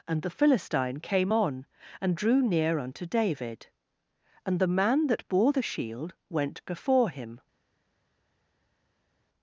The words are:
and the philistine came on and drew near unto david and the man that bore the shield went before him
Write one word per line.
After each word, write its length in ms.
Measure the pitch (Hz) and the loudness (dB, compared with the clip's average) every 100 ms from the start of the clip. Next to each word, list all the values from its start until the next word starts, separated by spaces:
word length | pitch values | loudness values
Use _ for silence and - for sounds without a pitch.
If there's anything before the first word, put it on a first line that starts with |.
| - | -2
and 160 | 160 | -2
the 60 | 170 | -2
philistine 680 | - 302 247 - 143 127 139 | 2 4 4 2 -2 -2 -6
came 360 | - 196 185 | -2 0 2
on 340 | 220 175 131 131 _ - - | 2 0 -2 -10 _ -20 -4
and 160 | 185 170 | -2 0
drew 260 | 208 269 | 2 2
near 380 | 247 170 160 160 | 4 2 2 0
unto 260 | 127 - 170 | -2 -8 -4
david 640 | 233 214 151 120 113 - _ _ _ _ _ _ _ - | 0 0 -2 -6 -8 -16 _ _ _ _ _ _ _ -4
and 140 | 180 | 0
the 140 | 180 | 0
man 340 | 185 202 277 302 | 2 2 2 2
that 200 | 247 - | -2 0
bore 240 | 175 240 | 2 2
the 120 | 285 | 0
shield 500 | - - 117 113 170 - _ | -4 -6 -6 -6 -10 -12 _
went 340 | 165 143 151 - | -4 -4 -6 -10
before 440 | 175 - 262 214 | -8 0 2 2
him 320 | 139 113 117 _ _ _ _ _ _ _ _ _ _ _ _ _ _ _ _ _ _ _ _ | -4 -12 -14 _ _ _ _ _ _ _ _ _ _ _ _ _ _ _ _ _ _ _ _